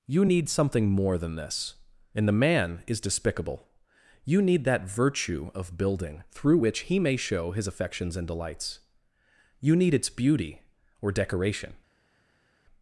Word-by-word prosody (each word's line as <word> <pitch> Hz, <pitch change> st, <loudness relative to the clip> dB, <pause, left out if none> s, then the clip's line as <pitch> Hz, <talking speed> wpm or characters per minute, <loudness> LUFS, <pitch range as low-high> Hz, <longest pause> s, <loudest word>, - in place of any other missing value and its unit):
You 175 Hz, +10 st, +4 dB
need 175 Hz, -6 st, +4 dB
something 125 Hz, -9 st, +2 dB
more 95 Hz, -2 st, +2 dB
than 85 Hz, -1 st, -6 dB
this, 75 Hz, -3 st, -5 dB, 0.4 s
and 105 Hz, 0 st, +2 dB
the -, -, +4 dB
man 105 Hz, -, +3 dB
is 115 Hz, -3 st, -2 dB
despicable; 100 Hz, -2 st, -2 dB, 0.6 s
you 180 Hz, +9 st, +3 dB
need 180 Hz, -7 st, +4 dB
that 120 Hz, -7 st, +1 dB
virtue 95 Hz, -, -1 dB
of 90 Hz, -2 st, -10 dB
building 95 Hz, -4 st, -3 dB
through 155 Hz, +4 st, +4 dB
which 110 Hz, -11 st, +3 dB
he 185 Hz, -, 0 dB
may 140 Hz, -9 st, +2 dB
show 85 Hz, -7 st, -2 dB
his 105 Hz, 0 st, -3 dB
affections 90 Hz, -2 st, -5 dB
and 90 Hz, -2 st, -5 dB
delights; 85 Hz, -2 st, -7 dB, 0.8 s
you 155 Hz, +4 st, +5 dB
need 180 Hz, -3 st, +4 dB
its 135 Hz, -, +2 dB
beauty 125 Hz, -, 0 dB, 0.4 s
or 100 Hz, -, -1 dB
decoration. 100 Hz, -1 st, -2 dB
105 Hz, 150 wpm, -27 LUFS, 90-140 Hz, 0.8 s, you